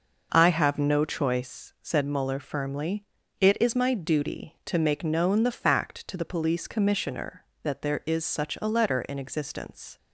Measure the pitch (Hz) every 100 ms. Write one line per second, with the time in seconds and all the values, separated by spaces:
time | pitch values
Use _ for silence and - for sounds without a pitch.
0 | _ _ _ 165 175 160 147 147 143 147
1 | 156 - 131 127 127 - - _ - 151
2 | 143 143 135 135 - 147 139 139 156 202
3 | _ _ _ _ 190 202 240 247 254 233
4 | 160 151 - - 156 _ - 170 156 147
5 | 160 160 180 208 233 - 160 131 - -
6 | - 175 165 175 160 170 - - 202 202
7 | - 127 - - _ _ 156 139 147 147
8 | - 165 - - 147 - 214 226 226 127
9 | - 139 135 - 143 - - - - -
10 | _